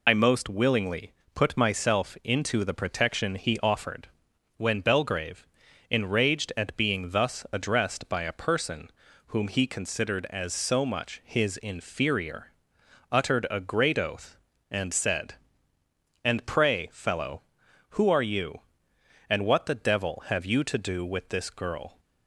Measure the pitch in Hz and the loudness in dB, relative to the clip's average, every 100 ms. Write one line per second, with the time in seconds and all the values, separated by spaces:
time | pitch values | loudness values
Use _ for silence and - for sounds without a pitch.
0 | - 110 117 123 - 98 127 123 95 85 | 4 6 6 4 -2 0 2 2 0 -6
1 | - _ _ - 151 - 113 98 120 104 | -8 _ _ 0 0 4 2 2 2 2
2 | 92 - - 127 147 110 95 85 95 - | 0 -8 -2 0 0 0 0 -2 -4 0
3 | 120 - 104 95 - 113 107 104 - - | 0 0 -4 -2 -2 2 2 0 -4 -12
4 | - _ _ _ _ _ 113 104 104 135 | -16 _ _ _ _ _ 0 2 4 4
5 | 143 87 78 - _ _ - - _ 113 | 2 -2 -4 -12 _ _ -20 -20 _ 0
6 | 98 104 135 151 - - 107 - 107 95 | 2 4 4 2 -4 -4 -4 -2 -2 -2
7 | 90 101 123 - - 101 98 120 98 - | 0 0 0 -2 -8 -6 0 0 0 -6
8 | - 90 82 - - 165 - 80 - _ | -4 -4 -4 -4 -2 -2 -2 -10 -14 _
9 | - - _ 113 101 127 127 - 92 - | -20 -20 _ -4 0 0 0 -2 -8 -4
10 | 110 98 - 95 90 - - 127 135 92 | -4 -4 -6 -8 -6 -4 0 0 0 -4
11 | - - - 123 107 92 107 87 - - | -8 -16 -2 0 0 -2 -8 -10 -12 -2
12 | 139 123 80 - - _ _ _ _ - | 0 0 -4 -10 -16 _ _ _ _ -20
13 | _ 123 - 127 104 104 92 104 143 147 | _ 0 2 0 0 -4 -2 2 2 2
14 | 82 - - - _ _ _ 101 92 - | -2 -6 -18 -20 _ _ _ -4 -2 0
15 | 107 82 - - _ _ _ _ _ _ | 0 -2 -4 -16 _ _ _ _ _ _
16 | _ _ 123 117 - - 151 101 80 - | _ _ 0 0 0 2 4 2 -4 -4
17 | - 85 67 73 _ _ _ _ _ - | -2 -2 -4 -8 _ _ _ _ _ 0
18 | 208 156 113 101 82 - _ _ _ _ | 4 4 2 -2 -4 -10 _ _ _ _
19 | _ _ _ 104 101 151 - 135 110 104 | _ _ _ 0 4 2 2 0 2 2
20 | 92 - - 95 95 120 151 104 98 90 | 0 -6 -4 -4 0 -2 0 -4 -2 -4
21 | 90 92 - 92 - - 92 82 - _ | -2 -4 -4 -6 -6 -6 -6 -6 -10 _
22 | _ _ | _ _